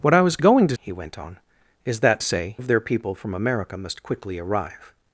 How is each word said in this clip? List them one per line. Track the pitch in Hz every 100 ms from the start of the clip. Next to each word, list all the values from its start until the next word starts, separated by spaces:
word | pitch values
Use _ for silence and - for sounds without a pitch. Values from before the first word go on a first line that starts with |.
What | 147
I | 175
was | 180
going | - 170 262 180
to," | 123
he | -
went | 90 80 -
on, | 78 92 _ _ _ _
"is | - 113
that | 123 107
say | - 90 87 107
of | 123
their | 113
people | - 117 101
from | 95 107
America | 92 117 120 92 95
must | 92 -
quickly | - 117 101 90
arrive." | 87 104 78 - - _ _